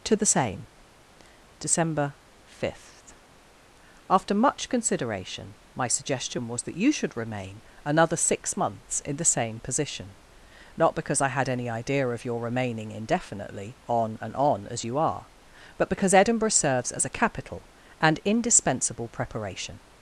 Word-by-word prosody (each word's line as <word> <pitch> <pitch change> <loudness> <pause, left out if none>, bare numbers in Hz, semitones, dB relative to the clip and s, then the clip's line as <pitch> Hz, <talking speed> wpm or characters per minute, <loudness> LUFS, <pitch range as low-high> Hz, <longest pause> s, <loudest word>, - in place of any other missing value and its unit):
(To 225 0 +4
the 215 - -1
same.) - - +3 0.9
December 155 -2 +1 0.3
fifth. - - -10 1.0
After 190 +2 +3
much 250 +8 +2
consideration 150 - -3 0.2
my - - -2
suggestion 120 - -2
was 120 0 -5
that - - -11
you 265 +10 +4
should 215 - -4
remain 105 -2 -9 0.2
another 165 +3 +4
six - - +1
months - - -3
in 145 0 -7
the 170 - -5
same 115 -4 +3
position, 125 -7 -4 0.6
not 165 +1 +3
because 155 -3 0
I 135 - +4
had 135 -1 -1
any 125 -1 -3
idea 125 +4 -1
of 120 +1 -6
your 115 -1 -4
remaining 115 -2 -4
indefinitely 110 - -6
on 115 -2 -1
and 110 -1 -9
on 130 -7 +1
as 120 -1 -6
you 120 +4 -4
are, 160 - -1 0.5
but - - 0
because 195 0 +2
Edinburgh 220 +2 +6
serves 125 -2 +3
as - - +2
a - - -7
capital - - -3 0.3
and 160 -1 +4
indispensable 205 - +4
preparation. - - -8
135 Hz, 145 wpm, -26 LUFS, 115-170 Hz, 1.0 s, Edinburgh